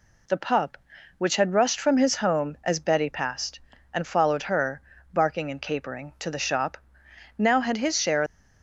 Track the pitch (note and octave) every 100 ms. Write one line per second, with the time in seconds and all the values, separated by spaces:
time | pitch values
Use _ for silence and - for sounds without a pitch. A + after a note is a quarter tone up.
0 | _ _ _ F#3+ - B3 D3 - _ -
1 | - _ F3+ - F#3+ G3 B3+ - D4 C4
2 | C4+ - G3 D#3+ D3 D3+ - D#3+ D#3+ D#3
3 | D3+ - C3 B2+ - - - - _ F3
4 | E3+ F3 D#3 D3 - F#3 C3 C#3+ _ -
5 | _ F3 D#3 E3+ D3+ C#3 - D3+ C3+ B2+
6 | D3 _ E3+ D3 - C3 C#3 - _ _
7 | - - - - A3 B3+ A#3+ A3+ C#4+ D#4
8 | - D3+ D3+ _ _ _